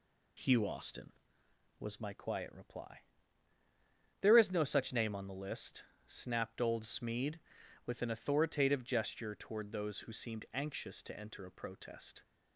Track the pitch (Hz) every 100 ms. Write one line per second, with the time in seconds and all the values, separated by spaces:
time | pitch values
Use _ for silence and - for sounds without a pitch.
0 | _ _ _ - - 120 101 71 - -
1 | - _ _ _ _ _ _ _ 113 -
2 | 107 98 - 101 90 - - 87 - -
3 | _ _ _ _ _ _ _ _ _ _
4 | _ _ 196 233 185 180 147 143 - 123
5 | 110 98 98 95 95 113 - - - _
6 | - - 127 117 113 - 117 113 110 -
7 | 117 120 139 160 _ - - - - 123
8 | 120 110 - 143 160 - 139 139 120 117
9 | 107 - 110 104 - 110 104 107 104 101
10 | - - 123 113 - 127 151 - 101 -
11 | - 95 104 - 92 - 95 95 - -
12 | - - _ _ _